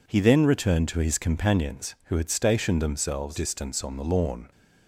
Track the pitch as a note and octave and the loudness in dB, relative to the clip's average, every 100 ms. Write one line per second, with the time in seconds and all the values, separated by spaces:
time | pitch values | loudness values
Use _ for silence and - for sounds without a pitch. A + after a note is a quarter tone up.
0 | _ G#2+ G2+ D3 D3 C#3 G2 E2 D#2+ E2 | _ 4 6 6 4 2 2 2 2 0
1 | D#2+ - F2 D#2+ G#2 G2 D2 C2+ - - | 0 0 -2 0 2 2 0 -8 -14 -16
2 | _ E2+ E2 - A2+ A2+ - E2 D#2 C#2+ | _ -4 -2 0 0 2 0 0 0 -4
3 | - C#2 C#2+ D#2 D#2 - C#2 - C2+ C2+ | -4 -6 -8 -6 -6 -6 -8 -8 -8 -8
4 | D2+ F2+ D#2+ A#1+ A1 _ _ _ | -2 0 0 -4 -14 _ _ _